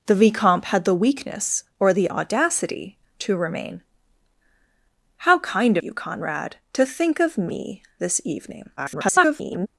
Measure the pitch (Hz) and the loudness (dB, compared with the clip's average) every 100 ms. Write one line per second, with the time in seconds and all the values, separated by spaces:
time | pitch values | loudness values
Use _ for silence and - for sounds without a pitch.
0 | - 196 220 214 208 180 - 196 185 180 | 2 6 6 6 4 4 0 0 2 2
1 | 226 277 - - - - _ _ 196 185 | 2 0 -6 -8 -4 -4 _ _ 2 4
2 | 180 - - 220 330 - - - 190 _ | 0 -2 -2 0 0 0 -4 -8 -12 _
3 | _ _ - 185 165 - - 175 _ _ | _ _ -4 -2 -2 -4 -8 -14 _ _
4 | _ _ _ _ _ _ _ _ _ _ | _ _ _ _ _ _ _ _ _ _
5 | _ _ - 359 - 190 240 175 - - | _ _ 2 2 2 2 2 2 -2 -10
6 | - - 160 151 - - _ - 262 - | -10 -8 -6 -6 -8 -12 _ -2 -2 0
7 | 339 302 330 233 170 - - 190 _ _ | 0 2 0 0 -4 -6 -8 -12 _ _
8 | 175 - - 151 - - - - 139 151 | -4 -4 -4 -8 -8 -18 -16 -10 -8 -2
9 | 190 370 320 294 139 - 190 | 2 4 4 0 -8 -6 -6